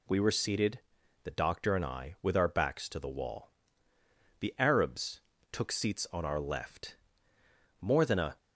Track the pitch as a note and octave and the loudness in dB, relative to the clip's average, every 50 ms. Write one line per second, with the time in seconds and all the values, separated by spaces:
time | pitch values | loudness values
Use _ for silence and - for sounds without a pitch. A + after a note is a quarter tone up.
0 | _ - F#2+ G2 G2+ G#2+ G2+ - - A2 G2+ G2+ G#2 G#2+ G#2+ - _ _ _ _ | _ 0 0 4 4 2 2 2 -2 -2 0 2 2 0 0 -4 _ _ _ _
1 | _ _ _ _ _ - - - D#2+ E2 F2 - - G#2 G2 F#2+ E2 C2 B1+ C2 | _ _ _ _ _ -8 -2 0 0 0 0 0 0 0 0 2 0 -2 -4 -8
2 | B1+ C#2+ F2 _ - F#2+ F2+ F#2+ F2+ E2 - F2 D#2 C2+ - - - - - D#2+ | -10 -10 -12 _ -2 2 4 4 2 4 2 0 0 0 -2 -8 -12 -10 -8 -8
3 | C#2 C2+ C2+ C2+ C2 A#1+ G#1+ - - _ _ _ _ _ _ _ _ _ _ _ | -8 -6 -6 -4 -6 -6 -6 -10 -14 _ _ _ _ _ _ _ _ _ _ _
4 | _ _ _ _ _ _ _ _ G#2 G#2+ - - C3 C#3 D3 A#2 E2 C2+ B1 - | _ _ _ _ _ _ _ _ -6 -6 -2 0 2 4 6 4 4 2 0 -8
5 | - - - - _ _ _ _ _ _ - - A2+ - - - - G#2+ G2+ - | -8 -8 -10 -14 _ _ _ _ _ _ -4 -4 -4 -4 -2 -2 -2 -2 -2 -4
6 | - - - F2 E2 D2 - D2+ D2 - C#3+ C3 - - - - - - - _ | -6 -6 -4 -4 -2 0 -2 -2 -2 -2 -4 -4 -4 -10 -14 -16 -18 -18 -18 _
7 | _ _ _ _ _ _ _ _ _ _ _ _ _ _ _ _ F2+ G2 C3 D#3 | _ _ _ _ _ _ _ _ _ _ _ _ _ _ _ _ 0 2 4 4
8 | D#3+ C3 A2 F2+ D#2+ D2 - _ _ _ _ | 6 4 4 2 2 -2 -4 _ _ _ _